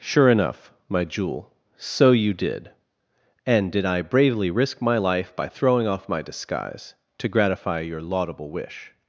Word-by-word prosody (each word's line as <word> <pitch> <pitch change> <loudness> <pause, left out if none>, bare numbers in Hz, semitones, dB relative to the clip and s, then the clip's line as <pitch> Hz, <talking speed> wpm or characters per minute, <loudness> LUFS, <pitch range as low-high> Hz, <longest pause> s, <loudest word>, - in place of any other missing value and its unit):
"Sure 140 -3 +5
enough, 105 -5 0 0.2
my 90 -1 0
jewel, 80 - -6 0.2
so 130 -2 +5
you 105 -4 +3
did! 90 - -5 0.7
And 105 -7 +2
did 100 +1 0
I 90 -1 0
bravely 125 -4 +3
risk 130 +7 -1
my 120 -1 +2
life 90 -3 -1
by - - -4
throwing 125 -4 +2
off 95 -1 -4
my - - -2
disguise - - -8 0.2
to - - -3
gratify 95 -6 0
your 80 -1 -7
laudable 85 -4 -5
wish?" - - -10
100 Hz, 160 wpm, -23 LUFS, 90-120 Hz, 0.7 s, Sure